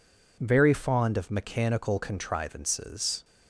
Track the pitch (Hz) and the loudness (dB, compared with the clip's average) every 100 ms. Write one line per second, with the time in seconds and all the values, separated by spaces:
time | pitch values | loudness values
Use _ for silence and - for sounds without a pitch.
0 | _ _ _ _ 117 123 147 139 - 127 | _ _ _ _ 2 6 6 4 2 2
1 | 113 104 - 101 - - 117 117 - 101 | 2 0 -2 -4 -4 -2 0 0 0 -2
2 | - 95 - 82 78 73 73 - - 107 | -2 -8 -4 -4 -4 -6 -6 -6 -8 -6
3 | - - _ _ | -6 -6 _ _